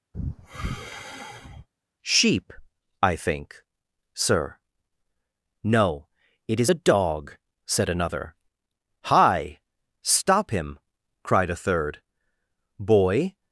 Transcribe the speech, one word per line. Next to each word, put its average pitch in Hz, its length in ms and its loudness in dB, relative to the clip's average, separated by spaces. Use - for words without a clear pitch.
"Sheep, - 500 2
I 92 120 2
think, 73 480 -6
sir." 82 420 -2
"No, 101 440 2
it 110 120 0
is 123 120 2
a 170 140 2
dog," 82 540 0
said 92 240 -2
another. 85 460 -4
"Hi! 98 560 2
Stop - 480 0
him!" 73 260 -4
cried 92 260 2
a 87 60 -4
third. 80 460 -4
"Boy!" 107 580 2